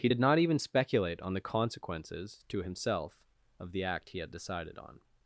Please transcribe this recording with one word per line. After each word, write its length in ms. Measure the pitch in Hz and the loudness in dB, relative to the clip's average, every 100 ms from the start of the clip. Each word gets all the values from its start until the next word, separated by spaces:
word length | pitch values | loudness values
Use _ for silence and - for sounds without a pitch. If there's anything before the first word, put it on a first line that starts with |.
He 80 | 123 | 4
did 140 | 120 | 4
not 180 | 131 156 | 6 6
even 220 | 170 151 | 6 2
speculate 640 | - 131 131 117 87 85 | 4 2 4 2 2 -2
on 100 | 95 | -2
the 80 | 95 | -2
consequences 1040 | - 110 113 - - 82 - 80 101 - _ | 0 2 2 -2 -8 -8 -6 -8 -10 -14 _
to 120 | 101 | -4
himself 640 | 92 180 - 95 78 _ _ _ _ _ | -4 -4 0 0 -2 _ _ _ _ _
of 120 | 90 | -6
the 120 | 95 | -4
act 280 | 92 85 - | -2 -4 -6
he 80 | 92 | -10
had 120 | 80 | -8
decided 460 | 85 - 90 80 - | -10 -8 -6 -8 -12
on. 220 | - - _ _ | -16 -20 _ _